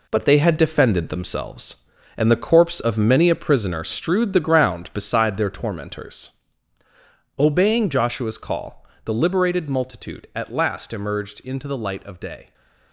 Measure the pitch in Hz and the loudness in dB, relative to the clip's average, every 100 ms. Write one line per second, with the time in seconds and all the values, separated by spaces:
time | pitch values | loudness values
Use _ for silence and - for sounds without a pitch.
0 | _ 220 - 147 160 160 160 - 127 90 | _ -2 4 4 4 4 2 4 4 2
1 | 80 87 - 71 53 - - - _ _ | -2 -4 -4 -4 -8 -10 -12 -12 _ _
2 | _ - 113 117 - 165 170 - 117 110 | _ 0 2 2 6 6 6 0 -2 2
3 | 107 135 175 160 - 135 101 82 - - | 4 6 4 2 2 2 2 -4 -4 -4
4 | - 196 226 185 156 160 117 87 87 104 | 0 0 2 0 4 4 4 0 -8 -6
5 | - 117 110 98 101 - 113 85 71 - | -2 0 0 0 -4 -2 -6 -6 -10 -12
6 | - - - _ _ _ _ _ _ _ | -12 -12 -14 _ _ _ _ _ _ _
7 | _ _ _ - 151 151 202 233 202 127 | _ _ _ 0 2 4 2 2 0 0
8 | 120 - 113 - - 87 - - - _ | 0 -2 -6 -6 -6 -6 -6 -16 -20 _
9 | - 110 170 185 180 175 147 135 127 - | -4 0 0 2 0 -2 -2 -4 -4 -8
10 | - - - 113 - 127 156 90 - 107 | -12 -14 -10 -10 -6 -4 -4 -4 -10 -6
11 | 104 104 101 - 127 135 143 135 104 95 | -4 -4 -6 -12 -8 -8 -6 -6 -6 -6
12 | - 92 92 73 - _ _ _ _ | -10 -12 -12 -12 -18 _ _ _ _